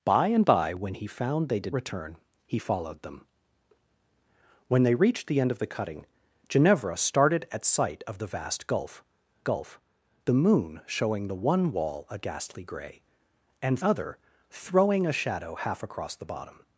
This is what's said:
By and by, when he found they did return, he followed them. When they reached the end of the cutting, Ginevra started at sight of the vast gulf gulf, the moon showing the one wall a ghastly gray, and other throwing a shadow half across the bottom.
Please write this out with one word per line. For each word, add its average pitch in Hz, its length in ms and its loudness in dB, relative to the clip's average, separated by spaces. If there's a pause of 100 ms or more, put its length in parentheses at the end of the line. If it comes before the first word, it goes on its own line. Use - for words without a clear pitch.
By 120 260 4
and 226 140 4
by, 87 300 4
when 98 220 -6
he 107 100 -12
found 143 420 -2
they 113 120 0
did 95 160 -4
return, 85 460 -6 (280)
he 120 140 -2
followed 82 420 -4
them. 71 240 -14 (1400)
When 127 160 6
they 120 120 6
reached 208 320 2
the 143 120 2
end 127 120 2
of 117 80 -4
the 107 80 -2
cutting, 80 380 -8 (440)
Ginevra 135 480 4
started 151 520 2
at - 140 -6
sight 92 420 -2
of 104 120 -8
the 104 100 -6
vast - 400 -8
gulf 78 360 -4 (420)
gulf, - 360 -4 (460)
the 127 80 4
moon 127 520 4
showing 107 400 -2
the 98 80 -6
one 151 380 2
wall 78 360 -4
a 104 120 -10
ghastly - 420 -10
gray, 73 400 -12 (640)
and 131 180 0
other 180 360 -2 (320)
throwing 190 560 0
a 156 60 0
shadow 82 440 -4
half - 280 -4
across 80 320 -8
the - 100 -14
bottom. 71 380 -12 (140)